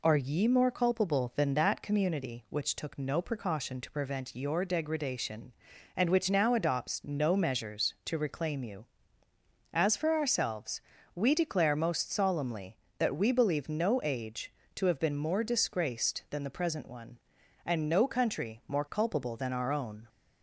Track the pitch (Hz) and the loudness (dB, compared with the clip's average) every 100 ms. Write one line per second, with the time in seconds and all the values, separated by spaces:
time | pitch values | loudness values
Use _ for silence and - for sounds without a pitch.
0 | 165 151 131 156 226 254 254 - 240 233 | 4 4 2 2 4 4 2 2 0 2
1 | 190 139 123 - 143 139 175 220 - 208 | 2 2 0 0 2 4 2 0 0 0
2 | 185 156 127 117 _ 147 - - 147 - | 2 -2 -6 -10 _ -4 -4 -6 -8 -4
3 | 135 147 - 220 190 151 - 131 - 151 | -2 -2 -2 -4 -2 -2 -4 -8 -6 -6
4 | 135 135 127 127 139 160 185 170 151 156 | -4 -4 -6 -6 -2 -2 0 -2 -2 -4
5 | 143 127 - 110 127 - - - - - | -2 -4 -6 -8 -12 -20 -20 -20 -12 0
6 | 175 185 185 196 220 240 170 127 - - | 4 4 4 2 4 2 2 0 -2 -8
7 | 143 143 151 196 165 127 110 107 - - | -4 0 2 4 2 0 -4 -2 -2 -2
8 | - 160 151 - 160 143 120 98 - _ | -4 -2 -2 -2 -2 -2 -6 -8 -14 _
9 | _ _ _ _ _ _ _ 165 196 - | _ _ _ _ _ _ _ 0 2 2
10 | 311 320 285 - 127 110 - - _ - | 2 2 2 0 0 -2 -8 -12 _ -20
11 | - - 226 302 320 190 160 147 165 165 | -14 0 2 4 2 4 4 4 2 0
12 | - - 190 175 131 110 95 - _ _ | -4 0 0 2 -2 -4 -8 -16 _ _
13 | 165 151 214 254 220 151 139 156 175 254 | 0 2 2 4 4 2 -2 0 2 2
14 | 156 127 110 - - _ _ - 185 151 | 0 -2 -4 -8 -12 _ _ 0 0 2
15 | 156 143 156 196 226 233 - 180 156 113 | 0 0 0 0 0 0 0 0 -2 -2
16 | - - _ 147 139 - 175 151 - 123 | -4 -6 _ -4 -4 -2 -4 -4 -8 -12
17 | 113 117 _ _ _ _ - 170 151 170 | -14 -18 _ _ _ _ -2 0 2 2
18 | 262 254 240 - 117 113 - 143 147 - | 2 2 0 -2 -6 -8 -4 -2 -2 -2
19 | 226 147 123 113 127 127 127 147 117 104 | 0 0 -2 -4 -2 -2 0 -2 -4 -8
20 | 113 _ _ _ | -16 _ _ _